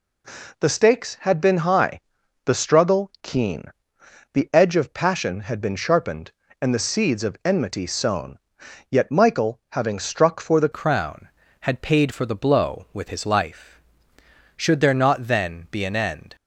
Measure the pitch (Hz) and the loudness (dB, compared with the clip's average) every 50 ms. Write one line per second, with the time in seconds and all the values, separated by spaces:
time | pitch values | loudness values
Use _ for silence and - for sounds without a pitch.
0 | _ _ _ _ _ - - - - - - _ - 151 - - 220 220 254 240 | _ _ _ _ _ -20 -20 -20 -20 -20 -8 _ -2 -2 2 4 4 4 4 4
1 | - - - _ - 190 190 156 160 190 190 175 156 175 190 180 117 - - - | -4 -16 -16 _ -2 0 0 2 2 2 2 2 0 2 2 2 2 0 -2 -12
2 | _ _ _ _ _ _ _ _ _ 139 127 - - - 151 156 175 175 190 196 | _ _ _ _ _ _ _ _ _ -2 -2 -2 0 4 4 4 6 4 2 0
3 | 202 - _ _ - - - 131 117 98 82 55 - - _ _ _ _ _ _ | -2 -6 _ _ -16 -4 -2 -2 -2 -2 -4 -8 -12 -16 _ _ _ _ _ _
4 | _ - - - _ _ _ 139 135 _ - 160 190 180 170 175 135 - _ - | _ -20 -20 -20 _ _ _ -2 -2 _ 4 4 4 6 2 -2 -2 -2 _ -2
5 | 165 180 190 - - 101 90 98 98 101 123 107 104 101 98 95 - - 165 170 | -2 -2 -2 -2 -6 -6 -6 -6 -8 -8 -8 -6 -4 -6 -4 -4 0 0 0 0
6 | - - 80 78 85 - _ _ _ _ - _ 135 127 123 113 - - - 220 | 0 -4 -10 -10 -12 -18 _ _ _ _ -8 _ -2 0 0 0 -2 -2 -2 0
7 | 220 170 120 104 110 104 - - _ 165 196 180 120 92 - 101 90 85 - - | 0 0 0 0 -2 -6 -6 -4 _ -2 0 0 -2 -4 -4 -8 -8 -6 -6 -4
8 | - 120 98 82 65 67 69 _ _ _ _ _ - - - - _ _ - 127 | -2 -2 -2 -4 -6 -10 -18 _ _ _ _ _ -20 -20 -20 -20 _ _ 0 0
9 | 117 - 131 175 220 233 226 - 113 110 117 _ _ _ - 139 117 113 104 95 | 0 2 2 4 4 4 2 0 -4 -4 -4 _ _ _ -6 -4 -4 -4 -4 -6
10 | - - - - 160 165 - - - - 160 160 151 147 - - - 156 139 107 | -8 -10 2 2 2 2 2 -4 -2 0 2 2 2 0 -4 -4 -2 0 0 0
11 | 80 73 - - - - _ _ _ _ _ _ - - 131 - - - 156 151 | -2 -6 -10 -16 -20 -20 _ _ _ _ _ _ -4 -4 -4 -4 -2 0 2 2
12 | 147 139 - - 131 113 113 95 - 139 143 123 90 69 - - - _ _ 104 | 2 0 -2 -8 -6 -6 -6 -2 2 2 4 4 2 0 -4 -12 -16 _ _ -10
13 | 87 - 92 90 - 104 104 104 87 82 - - - - - _ _ _ _ _ | -8 -8 -10 -8 -4 0 0 0 0 -2 -10 -20 -20 -20 -20 _ _ _ _ _
14 | _ _ _ - _ _ _ _ _ _ _ - - - 160 139 151 139 131 131 | _ _ _ -20 _ _ _ _ _ _ _ -4 0 0 2 4 4 2 2 4
15 | 131 135 139 127 123 113 123 107 95 85 85 85 85 - - 104 98 95 101 110 | 2 2 2 0 -2 -2 -2 -2 -2 -4 -8 -12 -14 -10 -6 -6 -4 -2 -2 -2
16 | 110 92 78 - - - - _ _ | -2 -4 -6 -10 -16 -20 -20 _ _